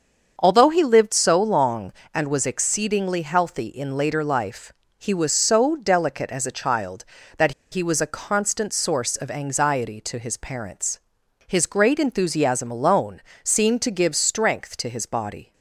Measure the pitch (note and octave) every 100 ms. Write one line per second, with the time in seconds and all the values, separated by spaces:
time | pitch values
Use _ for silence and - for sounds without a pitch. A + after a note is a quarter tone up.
0 | _ _ _ - F3+ G3+ D4 E4 C#4+ A3+
1 | G#3+ - - E3+ A3 F3 C3 A#2 F#2+ -
2 | - D#3+ C#3+ C#3+ C3 - - - G#3 G#3
3 | F#3+ F3+ D3+ F3+ E3+ - A2 - C#3 C3+
4 | D3+ D#3 D3 C3 G2+ - - _ _ _
5 | - F#3 D#3 - - A3 C4+ D#4+ G3+ F3+
6 | D#3 - C#3 C3 B2+ - C#3 A#2+ F#2 F#2+
7 | - - - - D#3 - _ F#3 E3+ D#3
8 | D#3 - - G#3 G3+ - G#3+ - - D3
9 | A#2 - C3+ D3 C#3+ C3+ D3 C#3 A2 G#2+
10 | - B2 A#2 - - B2+ G2+ - - -
11 | _ _ _ _ _ F3+ - G3+ G#3+ D4+
12 | C#4 G3+ F3+ D#3 C#3 B2+ A#2+ A#2+ D3+ F#3+
13 | G#2 F2+ - - - - G#3+ A#3+ B3+ F3+
14 | E3+ D3 - - A3 A2+ - - A#2+ A#2+
15 | - A#2+ G#2 G2+ - _